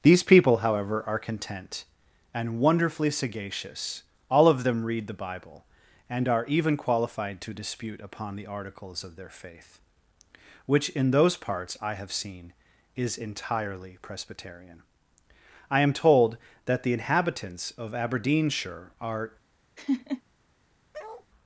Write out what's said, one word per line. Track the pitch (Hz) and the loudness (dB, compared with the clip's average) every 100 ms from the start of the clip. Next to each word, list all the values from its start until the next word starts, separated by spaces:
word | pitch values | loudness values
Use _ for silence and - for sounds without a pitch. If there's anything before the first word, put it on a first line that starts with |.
These | 143 175 | 10 8
people, | - 185 135 113 | 10 8 8 4
however, | 113 104 101 107 | 2 0 -2 -4
are | 110 107 | -2 -4
content, | - 110 - 98 95 - - _ _ _ _ | -4 -8 -8 -10 -10 -14 -14 _ _ _ _
and | 120 117 113 | -6 -4 2
wonderfully | 143 165 165 - 151 | 4 4 0 0 -2
sagacious | 143 127 104 98 - - - - - _ _ _ | -2 -6 -6 -8 -10 -12 -12 -12 -12 _ _ _
All | 135 165 | 6 6
of | 156 | 6
them | 127 117 113 | 2 0 -2
read | 117 104 | -4 -6
the | |
Bible, | 95 95 92 87 76 _ _ _ _ _ | -8 -8 -10 -14 -20 _ _ _ _ _
and | 123 127 | -2 0
are | 117 120 | 0 2
even | 156 160 147 | 0 2 0
qualified | - 117 117 - 101 92 | 0 0 0 -4 -8 -8
to | - | -10
dispute | 104 104 - 113 104 | -10 -10 -10 -10 -10
upon | 101 - 107 98 | -14 -10 -8 -8
the | 101 | -8
articles | 101 98 - 95 90 | -8 -10 -14 -14 -12
of | 95 85 | -12 -16
their | 90 | -18
faith; | - 90 85 - - _ _ _ _ _ - - - - | -16 -18 -18 -20 -20 _ _ _ _ _ -20 -20 -16 2
which | 143 147 | 2 2
in | 147 131 | 0 2
those | 135 175 - | 6 4 2
parts | - 92 92 - | -6 -6 -8 -8
I | 107 101 | -8 -8
have | 98 | -8
seen, | - 101 92 87 _ _ _ _ - | -8 -8 -14 -18 _ _ _ _ -6
is | 123 - | -4 -4
entirely | 110 101 - 113 107 95 92 90 | -10 -10 -4 -4 -4 -8 -14 -18
Presbyterian. | - 98 - 98 92 87 90 82 _ _ _ _ _ _ _ - - | -14 -12 -12 -14 -16 -18 -20 -20 _ _ _ _ _ _ _ -20 0
I | 139 | 4
am | 143 | 4
told, | 139 165 139 113 113 - _ - | 4 6 8 6 0 -20 _ -4
that | 127 | 0
the | 127 | 0
inhabitants | 117 117 160 175 - 95 90 - | -2 0 0 0 -6 -12 -10 -12
of | - 113 | -10 -10
Aberdeenshire | 120 120 123 123 151 156 - 95 85 90 _ | -4 -2 -2 0 2 0 -2 -8 -12 -16 _
are | 113 110 113 _ _ _ _ - - 262 - 269 _ _ _ _ _ _ _ - 427 480 _ _ | -6 -6 -8 _ _ _ _ -12 -4 -4 -4 -10 _ _ _ _ _ _ _ -16 -14 -16 _ _